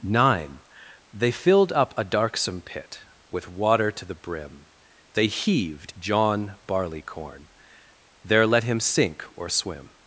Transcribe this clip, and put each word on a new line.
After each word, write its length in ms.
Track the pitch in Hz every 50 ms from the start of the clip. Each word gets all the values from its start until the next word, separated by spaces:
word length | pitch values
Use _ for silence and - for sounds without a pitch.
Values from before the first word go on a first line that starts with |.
| -
Nine, 580 | 95 107 117 127 135 113 87 78 69 69 67 _ _ - - - - - - _ _ -
They 160 | 101 117 120
filled 420 | 117 - - 175 190 196 196 175
up 220 | 165 151 131 - -
a 80 | - 107
darksome 560 | 92 - 104 113 113 - - - - 92 90
pit 400 | - - - - - _ - - - _ _ _ _ _
With 200 | - 90 - -
water 400 | 90 92 104 107 113 110 110 107
to 140 | 104 - 90
the 100 | 87 92
brim; 560 | 82 - 87 85 78 73 71 69 71 73 _ _ _ _ _ _ _ _ _ -
They 120 | 107 110
heaved 680 | 107 - - - 214 196 139 95 80 76 71 - - - 92
John 560 | 87 98 104 107 110 107 104 104 104 101 98 - _
Barleycorn, 840 | - 95 95 92 85 80 78 - - - - 78 73 69 69 73 - _ _ - _ - - - _ _ _ _ _ _ _
There 240 | - 90 107 110 113
let 160 | 110 117 117
him 160 | 113 123 117 113
sink 460 | - - - 170 127 87 76 - - - _
or 140 | - 87 85
swim. 460 | - - - 98 82 69 65 58 _ _ _